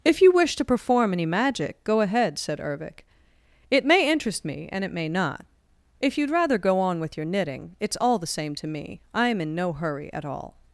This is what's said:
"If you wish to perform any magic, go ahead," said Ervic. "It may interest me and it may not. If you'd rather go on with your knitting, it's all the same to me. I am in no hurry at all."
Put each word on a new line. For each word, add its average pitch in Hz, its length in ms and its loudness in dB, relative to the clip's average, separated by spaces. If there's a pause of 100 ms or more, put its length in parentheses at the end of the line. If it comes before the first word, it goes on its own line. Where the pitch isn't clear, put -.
"If - 180 4
you 370 100 12
wish 349 240 2
to 277 100 -2
perform 240 480 2
any 170 120 -2
magic, 190 580 -2
go 220 180 2
ahead," 208 380 0
said 151 200 -6
Ervic. 147 460 -10 (640)
"It 262 160 4
may 320 260 6
interest 285 320 -2
me 147 280 -8
and 190 120 -4
it 185 80 -4
may 165 160 -4
not. 165 380 -2 (540)
If 262 180 0
you'd 294 140 -2
rather 320 280 2
go 190 220 2
on 180 200 0
with 160 160 -6
your 156 100 -6
knitting, 165 540 -4
it's 208 200 -4
all 247 180 2
the 170 80 -6
same 151 300 -6
to - 120 -10
me. 156 340 -10 (120)
I 240 140 2
am 226 120 0
in 156 140 -4
no 180 180 -2
hurry 147 420 -6
at 147 100 -8
all." - 320 -10 (180)